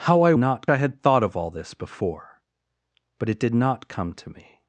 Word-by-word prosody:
How 170 0 +6
I 170 -1 +7
not 130 0 0
I 145 - +6
had 140 0 -2
thought 130 -4 +5
of 100 -4 -1
all 85 -1 -4
this - - -13
before. - - -8 0.8
But 120 - -5
it 110 -1 -2
did 115 -1 -1
not 125 0 0
come 85 -4 -7
to - - -18
me." - - -23
125 Hz, 220 wpm, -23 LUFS, 110-140 Hz, 0.8 s, I